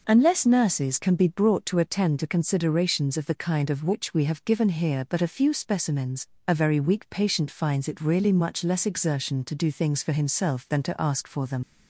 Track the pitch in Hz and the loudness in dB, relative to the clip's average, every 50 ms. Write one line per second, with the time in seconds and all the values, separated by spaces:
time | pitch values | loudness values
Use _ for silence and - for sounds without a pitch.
0 | _ - 220 233 269 330 370 - - 240 240 247 247 190 - - 139 135 135 - | _ 4 4 6 6 6 4 4 4 4 4 4 4 2 2 0 -2 -2 -2 0
1 | - 185 185 165 185 170 - - 202 220 202 - _ - 190 175 170 _ - 196 | 2 2 4 4 4 2 2 2 2 2 2 0 _ -2 0 0 0 _ -2 0
2 | 196 165 147 135 160 - - 170 160 - - 175 165 160 151 170 180 175 - - | 0 0 0 0 -2 -2 -2 -2 0 0 0 0 0 0 0 2 0 0 0 0
3 | 143 139 135 156 147 - 156 _ - 170 160 147 143 139 143 139 151 165 208 - | -2 -2 -2 -4 -4 -4 -6 _ -2 -2 0 0 0 0 -2 -2 -2 -2 -2 -4
4 | - - - 165 143 143 160 - _ - 226 214 233 202 170 156 170 160 139 131 | -6 -4 -2 0 0 0 -2 -4 _ -2 0 2 2 0 0 0 -2 -2 -2 -2
5 | 131 _ - 170 175 165 - - 269 294 294 - - - 208 175 - - 147 139 | -2 _ -2 -2 -2 -2 0 0 0 0 0 -2 -2 -4 -2 -2 -2 -2 -2 -2
6 | 131 127 131 131 - _ - - _ - 170 151 160 151 151 147 143 156 202 214 | -2 -4 -6 -8 -10 _ -18 -8 _ -2 0 2 2 2 2 2 2 2 0 0
7 | - _ - 185 208 202 - - 151 139 - - 165 151 143 139 135 - - - | -2 _ -4 -2 -2 0 0 -2 -4 -4 -4 -4 -2 -2 0 -2 -2 -4 -8 -4
8 | 156 151 165 185 208 208 190 175 170 165 - - - 170 180 180 - 214 180 - | -2 0 0 2 2 2 2 2 0 0 -4 -4 -2 -2 -2 0 -2 -4 -4 -2
9 | - 165 147 135 - - 139 131 131 - 151 143 170 156 147 - 165 151 147 143 | -2 0 0 -2 -2 -4 -4 -4 -4 -6 -4 -2 -2 -2 0 0 0 0 0 0
10 | - - 143 151 147 139 - - 196 165 135 123 - _ 147 143 135 - 165 - | -2 -2 0 0 0 0 -2 -2 0 -2 -2 -4 -4 _ -2 -2 -2 -2 -4 -2
11 | 160 147 135 - - - - 147 135 127 135 127 127 _ _ _ _ | -2 -2 -2 -2 -6 -6 -6 -6 -4 -4 -4 -6 -6 _ _ _ _